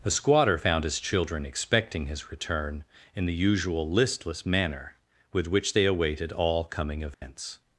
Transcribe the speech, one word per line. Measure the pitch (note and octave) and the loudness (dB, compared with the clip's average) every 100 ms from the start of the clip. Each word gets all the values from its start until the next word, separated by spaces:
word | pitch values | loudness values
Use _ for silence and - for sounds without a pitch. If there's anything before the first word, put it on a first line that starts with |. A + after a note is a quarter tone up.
The | G#2 | 0
squatter | - - D3+ B2+ D#2+ | 0 4 6 6 4
found | F#2 E2 D#2 | 2 2 0
his | - | -4
children | - F#2+ E2 D#2+ C#2+ | -2 -2 0 -4 -6
expecting | - - A2+ A2 F2 D2 | -8 2 2 2 -6 -6
his | D#2 - | -8 -10
return | E2 - D#2+ D2 D2+ - - - - | -12 -4 -4 -4 -8 -12 -20 -14 -4
in | F2 | -2
the | |
usual | E2+ G2 G2+ F2+ E2 D#2 | 2 2 2 0 -2 0
listless | F#2 B2+ - E2+ D#2+ F#2+ | 2 2 0 -8 -6 0
manner | F#2 F2 C#2 B1+ _ _ _ _ | 0 0 -4 -14 _ _ _ _
with | F#2+ E2+ | -2 2
which | G2 - | 0 2
they | G#2+ | 2
awaited | G2 F#2 D#2+ D2+ E2 | 4 4 0 -2 -6
all | - E2+ E2 | 0 2 0
coming | E2 - D2+ D2+ | -2 -4 -4 -4
events. | D2+ - C2 - - - _ | -8 -10 -16 -12 -14 -16 _